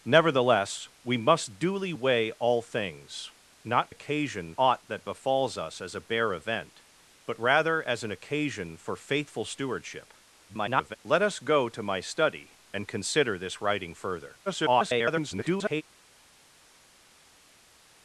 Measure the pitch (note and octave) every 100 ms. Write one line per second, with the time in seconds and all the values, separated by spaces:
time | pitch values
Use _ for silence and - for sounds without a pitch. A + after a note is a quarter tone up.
0 | A2+ D3+ E3 C3+ B2 G#2+ G2+ - - _
1 | B2 B2 A#2 D#3+ - G2 F3 G3 F#3+ C#3+
2 | C3 A#2+ A2 - A#2+ A#2+ A2+ B2 G2 C#2+
3 | C#2+ - - - _ _ A2 B2 F3 -
4 | - D3+ C#3+ G#2 E2 E2 C3 A2+ - G2+
5 | G2+ F#2 C3+ C3+ C3 F#2+ D#2+ - F#2 G2
6 | E2+ A2+ A2+ F2 G#2+ A2 E2 - _ _
7 | - _ - A#2 A#2+ D3 D#3+ D#3+ B2+ A#2
8 | A2 F#2+ - D3 D3 G#2+ E2+ D#2+ - F#2+
9 | - C#3+ C#3+ - G#2+ - C3+ F#2+ - D2+
10 | - - _ _ - G#2 G#2 C3 - G#2+
11 | G#2+ D#3+ G#3 - C3+ D3 A#2 - G2+ F#2+
12 | - - D#3 D#2 C#2+ - - G2 G2+ A2
13 | F#2+ D#3 B2+ F#2 F#2 - G#2 G2+ F2 E2
14 | G2+ F2 C#2+ - G3 F#3 D3+ B2 A2 B2
15 | A#2 D#3+ D3+ F#2+ D3+ G3 G3 D#3 - _
16 | _ - _ _ _ _ - _ _ _
17 | _ - - _ _ _ _ _ _ _